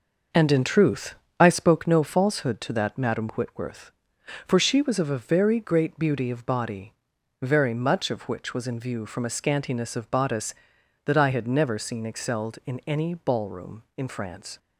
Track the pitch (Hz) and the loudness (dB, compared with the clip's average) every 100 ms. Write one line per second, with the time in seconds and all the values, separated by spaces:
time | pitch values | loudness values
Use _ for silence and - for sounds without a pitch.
0 | _ _ _ 170 156 139 127 - 170 101 | _ _ _ 4 6 4 4 4 4 2
1 | - - _ _ 175 - - 160 - 165 | -8 -16 _ _ 6 6 2 2 4 2
2 | 143 180 202 - 139 107 - 113 104 - | 2 0 0 -2 -4 -4 -4 -2 -2 -2
3 | 127 113 110 - 113 - 87 - - _ | -2 -2 -4 -4 -6 -6 -10 -10 -20 _
4 | _ _ - - - 185 - 269 285 208 | _ _ -18 -18 0 2 4 2 2 -2
5 | 147 131 - 170 208 226 - 165 160 - | -2 -4 0 2 4 0 0 0 0 -2
6 | 156 139 127 120 120 127 113 98 101 _ | -2 0 -2 -4 -2 -2 -2 -8 -14 _
7 | _ _ _ _ 127 151 131 117 127 190 | _ _ _ _ 0 2 2 0 0 0
8 | - 117 - 113 - 127 120 117 123 120 | -2 -6 -6 -8 -6 -6 -6 -6 -6 -6
9 | 107 - 120 - - 143 139 123 117 123 | -6 -6 -6 -2 0 -2 -2 -4 -4 -8
10 | 110 131 135 113 - - _ _ _ _ | -2 -2 0 -2 -6 -14 _ _ _ _
11 | - 147 139 127 113 131 143 107 - 120 | 0 2 2 0 0 0 0 -2 -6 -6
12 | 110 - - 113 110 - - 127 - 151 | -8 -6 -4 -4 -4 -8 -10 -8 -4 -4
13 | 165 175 - 120 101 92 95 107 _ - | -2 -4 -2 -2 -2 -8 -12 -14 _ -8
14 | 131 - 95 92 - - _ | -8 -6 -8 -10 -16 -18 _